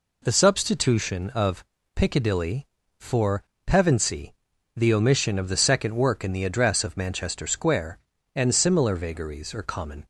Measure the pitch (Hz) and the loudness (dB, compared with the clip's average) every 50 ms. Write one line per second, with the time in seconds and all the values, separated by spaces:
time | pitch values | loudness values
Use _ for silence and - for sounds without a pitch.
0 | _ _ _ _ _ 127 117 - - 196 202 - - - 208 147 - 131 120 107 | _ _ _ _ _ -2 2 6 4 4 4 2 -2 -2 -2 0 2 2 2 2
1 | - - 98 90 90 98 - 113 104 95 90 - - _ _ _ _ _ _ - | 0 -2 -6 -6 -6 -6 -2 0 0 0 -2 -4 -12 _ _ _ _ _ _ 0
2 | 190 190 - 156 113 107 98 90 82 82 104 139 - _ _ _ _ _ _ _ | 0 2 0 0 0 0 0 0 -2 -2 -4 -6 -8 _ _ _ _ _ _ _
3 | - - - 120 107 101 98 101 _ _ _ _ _ - - 196 185 175 135 113 | -8 -2 0 0 2 2 0 -2 _ _ _ _ _ 2 4 4 6 4 2 2
4 | - - - 73 71 - _ _ _ _ _ _ _ _ _ 117 117 117 110 107 | 2 -2 -4 -6 -10 -14 _ _ _ _ _ _ _ _ _ 0 2 4 4 4
5 | 107 127 139 - - 117 101 95 95 92 92 - - - 135 - - 107 110 117 | 4 4 2 2 2 -2 -2 -2 -2 -2 0 0 2 2 2 2 0 -6 -2 0
6 | 131 131 113 - - 98 92 92 95 92 92 113 123 113 95 - - 92 - - | 0 0 0 -2 -4 -4 -4 -2 -4 -2 0 2 2 2 2 0 -4 -4 -6 -6
7 | 92 92 - - - 87 - - - - - - - 165 147 98 80 80 - _ | -6 -6 -6 -6 -6 -8 -8 -8 -6 -6 -6 -2 0 0 0 0 -2 -8 -14 _
8 | _ _ _ _ _ _ _ - 127 127 113 - - 180 185 170 135 107 95 85 | _ _ _ _ _ _ _ 0 0 2 2 2 2 2 4 4 2 2 0 -2
9 | 87 82 80 82 80 78 76 73 76 - - 113 - - - 98 82 73 71 71 | -4 -6 -6 -8 -8 -8 -8 -10 -12 -10 -10 -10 -10 -8 -8 -8 -8 -10 -12 -14
10 | - | -14